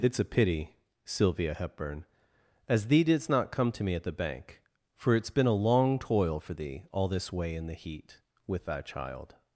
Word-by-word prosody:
'It's 125 +1 +3
a - - +3
pity, 85 -9 +1 0.3
Sylvia 90 -6 +1
Hepburn, 75 +2 -8 0.6
as 110 -2 +2
thee 150 +5 +7
didst 160 -1 +2
not 135 -4 +3
come 125 -2 +1
to 105 - -7
me 95 -2 0
at 85 - -3
the - - -5
bank, - - -7 0.3
for 120 - +3
it's 115 -1 0
been 135 -2 +3
a 120 - +5
long 125 +6 +4
toil 95 -11 +1
for - - -10
thee 70 -3 -9
all 95 0 0
this 95 0 -4
way 85 -3 -4
in 80 0 -7
the 80 - -8
heat, 80 -4 -13 0.3
with - - -4
thy - - -4
child. - - -10
100 Hz, 200 wpm, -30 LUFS, 80-125 Hz, 0.6 s, thee